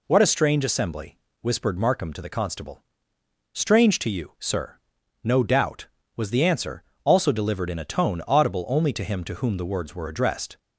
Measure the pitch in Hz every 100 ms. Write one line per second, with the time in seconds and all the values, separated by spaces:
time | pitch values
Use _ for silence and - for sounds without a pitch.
0 | - 175 214 - 151 147 135 - 98 76
1 | 76 _ _ _ 117 117 110 90 113 131
2 | 82 76 82 - 98 - 71 69 _ _
3 | _ _ _ _ _ - - 220 233 -
4 | 117 92 76 _ - 95 67 - _ _
5 | _ _ 113 127 110 131 87 - - _
6 | _ - 104 120 175 160 - - _ _
7 | 143 180 - 107 104 95 87 85 78 -
8 | 165 85 - 143 139 90 87 143 160 -
9 | 95 98 85 85 120 92 90 95 78 87
10 | 78 82 120 67 - - _